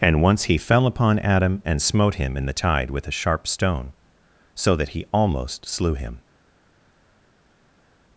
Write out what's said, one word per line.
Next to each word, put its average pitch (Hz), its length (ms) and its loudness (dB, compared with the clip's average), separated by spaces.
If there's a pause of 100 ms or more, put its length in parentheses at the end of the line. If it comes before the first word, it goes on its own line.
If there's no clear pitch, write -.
And 78 200 4
once 98 240 4
he 85 120 2
fell 123 300 2
upon 113 340 2
Adam 95 460 2
and 76 160 0
smote 104 340 2
him 67 220 -4
in 67 80 -4
the 67 80 -4
tide 71 360 -2
with 69 160 -6
a 76 60 -8
sharp - 340 -2
stone 76 460 -2 (640)
so 92 200 2
that 76 140 -2
he 80 220 -8
almost 87 560 -2
slew 82 260 -2
him. 60 260 -8 (2000)